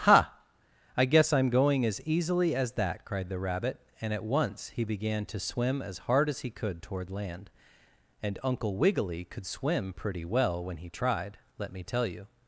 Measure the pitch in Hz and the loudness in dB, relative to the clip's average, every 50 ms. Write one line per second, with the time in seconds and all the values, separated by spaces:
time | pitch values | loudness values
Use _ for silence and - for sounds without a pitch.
0 | - 202 208 143 - - - - _ _ _ _ _ _ _ _ _ _ - - | 8 8 8 8 8 2 -10 -20 _ _ _ _ _ _ _ _ _ _ 2 2
1 | 131 131 139 156 151 - 156 135 131 127 117 127 139 143 143 135 123 113 101 - | 4 6 6 6 6 6 4 4 4 4 4 4 4 4 4 4 2 0 0 -2
2 | - 156 156 175 165 160 180 175 180 170 131 131 131 117 - - 101 87 90 - | -2 0 0 0 2 0 2 2 2 2 2 0 -2 -2 0 0 0 0 -2 -6
3 | _ - 107 98 92 90 95 90 95 95 90 92 90 131 - - _ _ _ - | _ -4 -4 -2 -2 -2 -2 -2 0 0 0 0 -2 -4 -4 -6 _ _ _ -8
4 | 117 110 107 98 104 107 127 156 143 98 - - - - - - 113 104 110 95 | -4 -2 -2 -2 -2 0 0 0 0 0 -4 -8 -14 -8 -4 -4 -2 -2 -2 -2
5 | 107 107 107 107 104 - - 101 - - - 123 120 127 135 139 - 98 92 - | -2 -2 -2 -2 -4 -4 -6 -6 -6 -4 -2 -2 0 0 0 -2 -4 -8 -10 -8
6 | - - 127 139 151 147 135 - - 123 - - 117 104 87 85 - - 101 92 | -2 2 2 2 2 2 -2 -4 -8 -10 -6 -4 -4 -4 -4 -6 -8 -6 -6 -6
7 | 92 87 95 101 104 92 85 90 101 - _ - _ - - _ _ _ _ _ | -6 -6 -6 -6 -6 -6 -6 -8 -12 -16 _ -20 _ -20 -20 _ _ _ _ _
8 | _ _ _ _ - 104 98 - - 135 127 - - 104 95 98 139 190 190 147 | _ _ _ _ -6 -4 -4 -2 -2 -2 -2 0 -2 -2 0 2 2 2 2 2
9 | 107 90 85 85 90 _ - 107 95 - - - - 143 175 139 98 95 95 - | -2 -2 -4 -6 -8 _ -10 -10 -10 -10 -10 -4 -2 -2 0 0 -2 -4 -8 -4
10 | - 107 92 87 80 85 104 127 131 98 87 87 87 90 87 76 85 87 - - | -6 -4 -4 -4 -6 -2 0 0 2 2 0 -2 -4 -6 -6 -8 -10 -12 -8 -4
11 | 123 127 113 85 90 101 - - _ _ _ - 104 - 95 95 90 - - 123 | -2 -2 -2 -2 -4 -8 -12 -16 _ _ _ -10 -8 -8 -6 -10 -8 -4 -2 -2
12 | 123 98 87 95 98 - _ _ _ | -2 -2 -4 -8 -14 -16 _ _ _